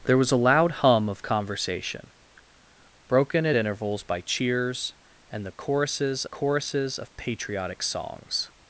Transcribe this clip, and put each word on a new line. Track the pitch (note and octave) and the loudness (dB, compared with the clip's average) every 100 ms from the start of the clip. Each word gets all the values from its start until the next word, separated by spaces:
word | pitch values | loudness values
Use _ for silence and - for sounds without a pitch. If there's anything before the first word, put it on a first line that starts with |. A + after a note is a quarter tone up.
There | - C3 | 4 2
was | C3 | 4
a | B2+ | 4
loud | B2 D3 E3+ D3 | 6 6 4 4
hum | C3+ A#2 G#2 | 6 6 2
of | G2 | -4
conversation, | - G#2+ G2+ G2+ - F2+ - - - _ _ - _ _ _ _ - _ - | -2 -2 -2 -4 -4 -4 -6 -10 -14 _ _ -20 _ _ _ _ -20 _ 2
broken | B2+ C#3 E3 | 2 4 2
at | D#3+ | 2
intervals | B2+ G#2+ G#2 G#2+ G#2 | 2 2 -2 -2 -4
by | - F2+ | -4 -4
cheers | - - B2 B2 B2 B2+ - - _ - - | -4 -2 0 0 -2 -4 -8 -12 _ -20 -12
and | G#2+ | -10
the | F#2+ | -10
choruses | - - C#3+ C#3+ - C#3 C3 | -8 -2 0 0 -2 -2 -2
choruses | - - C#3+ C#3+ - C#3+ C3+ - | -8 -4 0 0 -2 -4 -4 -6
of | - - | -12 -8
patriotic | - A2+ - G2+ F#2 F2+ | -6 -6 -4 -4 -6 -6
songs. | - - - - - - - - | -6 -6 -8 -12 -8 -8 -8 -12